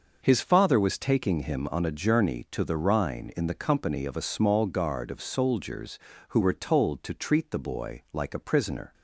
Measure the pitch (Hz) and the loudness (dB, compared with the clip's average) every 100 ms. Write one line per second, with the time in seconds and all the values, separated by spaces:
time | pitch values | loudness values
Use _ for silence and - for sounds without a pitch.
0 | _ _ - 127 - 180 190 120 98 - | _ _ 2 2 4 4 6 4 4 0
1 | - 135 104 82 69 69 71 80 85 76 | 0 0 2 0 0 -2 -2 0 -2 0
2 | 98 117 92 60 - - 80 80 90 107 | 2 4 4 -2 -8 -4 -2 0 2 2
3 | 85 60 57 - 85 85 - 143 82 71 | 2 -4 -8 -4 -4 -2 -2 0 0 -2
4 | 69 71 - - 104 107 107 95 82 65 | -4 -4 -8 0 2 2 0 -2 -2 -4
5 | 62 76 - - 131 117 - - 110 - | -8 -10 -8 -2 0 -2 -4 -10 -10 -16
6 | - - - 117 92 - - 156 95 71 | -20 -20 -4 0 0 0 0 2 2 -2
7 | - 76 - 151 - 80 69 62 57 58 | -8 -10 0 0 0 -6 -4 -6 -8 -10
8 | _ 76 71 - - 151 101 62 - _ | _ -6 -6 -8 0 0 0 -6 -10 _